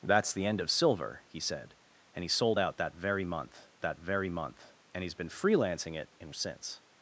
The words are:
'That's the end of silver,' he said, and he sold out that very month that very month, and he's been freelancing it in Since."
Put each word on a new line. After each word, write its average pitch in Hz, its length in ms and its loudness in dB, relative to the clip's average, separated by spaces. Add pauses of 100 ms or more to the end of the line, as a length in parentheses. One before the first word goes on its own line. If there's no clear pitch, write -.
'That's 101 300 6
the 95 120 0
end 104 140 2
of 85 120 0
silver,' 90 560 2
he - 120 -12
said, 71 360 -6 (400)
and 90 80 -4
he 87 40 -4
sold 110 320 4
out 87 200 2
that 78 180 -4
very 95 300 0
month 80 420 -6 (140)
that 78 180 -2
very 95 300 -2
month, 80 420 -6 (220)
and 90 100 -4
he's 85 100 -6
been 85 140 -6
freelancing 92 720 0
it - 120 -10 (100)
in 76 140 -14
Since." - 480 -10 (200)